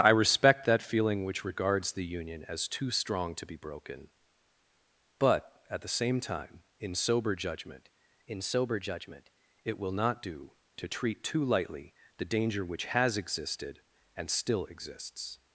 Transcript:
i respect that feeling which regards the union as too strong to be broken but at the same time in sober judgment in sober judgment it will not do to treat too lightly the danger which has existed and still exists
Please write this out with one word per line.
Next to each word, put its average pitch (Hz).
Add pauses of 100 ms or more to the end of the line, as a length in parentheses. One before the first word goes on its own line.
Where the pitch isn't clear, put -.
i 110
respect 110
that 117
feeling 107
which 95
regards 95
the 95
union 82
as 85
too -
strong 90
to -
be 85
broken 73 (1080)
but 110
at 98
the -
same 127
time 82 (160)
in 92
sober 113
judgment 80 (380)
in 98
sober 120
judgment 85 (340)
it 110
will 95
not 113
do 73 (260)
to 90
treat -
too 156
lightly 85 (240)
the -
danger 107
which 87
has 123
existed 73 (340)
and 85
still 104
exists - (160)